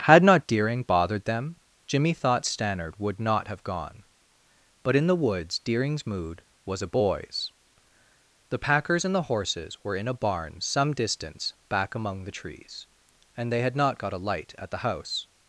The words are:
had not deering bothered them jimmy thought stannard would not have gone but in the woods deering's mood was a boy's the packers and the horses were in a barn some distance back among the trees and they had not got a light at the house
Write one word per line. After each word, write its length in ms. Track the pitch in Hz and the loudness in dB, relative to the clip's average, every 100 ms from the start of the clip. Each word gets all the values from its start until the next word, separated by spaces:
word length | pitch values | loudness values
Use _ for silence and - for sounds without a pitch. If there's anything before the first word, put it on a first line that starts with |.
had 180 | - 165 | 10 10
not 240 | 190 180 - | 10 6 4
deering 340 | 110 107 120 | 0 2 -2
bothered 440 | 120 90 87 104 | 2 2 4 0
them 320 | - 113 143 170 _ _ | -2 -4 -6 -12 _ _
jimmy 300 | - 139 160 | -2 2 2
thought 280 | 165 135 123 | 2 2 2
stannard 520 | - - 107 95 82 90 | 0 -2 -2 -2 -6 -4
would 220 | 104 101 | -4 -2
not 300 | 110 107 90 | 0 0 -2
have 140 | 98 | -10
gone 400 | - 90 76 101 - _ _ _ _ _ _ _ | -6 -6 -8 -14 -20 _ _ _ _ _ _ _
but 140 | 131 135 | 2 2
in 120 | 165 | 4
the 80 | 180 | 2
woods 440 | 131 92 85 - | 2 0 -4 -6
deering's 460 | - 117 139 151 - | 0 0 0 -4 -4
mood 360 | 95 82 82 _ _ | -6 -6 -10 _ _
was 180 | - 92 | -8 -6
a 60 | 95 | -2
boy's 640 | - 101 80 - - - _ _ _ _ _ _ _ _ _ _ | 2 2 0 -4 -8 -8 _ _ _ _ _ _ _ _ _ _
the 100 | 127 | -6
packers 460 | 139 147 - 170 | 2 0 2 -2
and 100 | 185 | 0
the 100 | 190 | -2
horses 520 | 156 113 92 85 80 - | 0 -2 -2 -6 -8 -10
were 140 | 104 95 | -6 -4
in 100 | 113 | -4
a 60 | |
barn 480 | 127 107 90 78 85 | -2 -2 -2 -6 -10
some 320 | - 143 143 | -4 0 0
distance 580 | 143 110 - 80 73 - - _ | 0 -2 -4 -8 -8 -10 -10 _
back 280 | 101 98 120 | -4 -2 -4
among 280 | 107 95 | -6 -6
the 80 | 95 | -10
trees 560 | - 82 - - - - _ _ _ _ - | -12 -14 -16 -18 -18 -20 _ _ _ _ -8
and 160 | 120 | -4
they 80 | 117 | 0
had 160 | 127 131 | 0 0
not 240 | 143 - | 0 0
got 140 | 98 | -6
a 40 | 95 | -6
light 360 | 98 90 - - | -4 -4 -6 -14
at 140 | 92 | -10
the 160 | - 120 | -4 -4
house 400 | 82 - - - _ | -4 -6 -8 -8 _